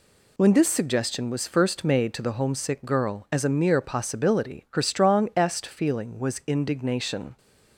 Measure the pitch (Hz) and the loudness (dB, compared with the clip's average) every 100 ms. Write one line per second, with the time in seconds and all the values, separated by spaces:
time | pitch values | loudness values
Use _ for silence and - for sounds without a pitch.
0 | _ _ _ - 196 202 330 - 156 123 | _ _ _ 2 6 6 4 0 0 0
1 | 117 - 120 123 - 170 185 - 156 131 | -2 -4 -4 -6 -2 2 2 0 2 2
2 | 117 - 120 110 135 135 - 139 127 135 | 0 -2 -6 -2 -2 -2 -4 -6 -2 -2
3 | 117 101 - 143 139 143 175 151 - 123 | 0 -6 -4 -2 0 2 2 2 0 -4
4 | - 113 160 214 - - _ - - - | -4 0 2 2 -2 -10 _ -2 -2 2
5 | 190 202 214 - 175 - - - 156 120 | 4 4 2 0 0 -2 -12 -4 -2 -2
6 | 113 110 131 - - 143 143 139 127 123 | -6 -4 -6 -4 -4 -2 -2 -2 -2 -2
7 | - 101 - - _ _ _ | -4 -6 -8 -16 _ _ _